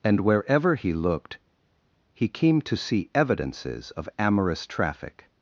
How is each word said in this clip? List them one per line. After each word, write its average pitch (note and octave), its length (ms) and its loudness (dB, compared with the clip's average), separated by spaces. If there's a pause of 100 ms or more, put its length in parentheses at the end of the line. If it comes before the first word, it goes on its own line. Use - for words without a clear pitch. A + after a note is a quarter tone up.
And G#2 180 4
wherever C3+ 540 2
he F#2 180 -2
looked, D#2+ 440 -2 (760)
he A2+ 140 -2
came D#3+ 340 2
to - 140 -2
see - 380 -2
evidences D2 760 -2
of D#2 260 -10
amorous G2+ 480 0
traffic. - 640 -6 (120)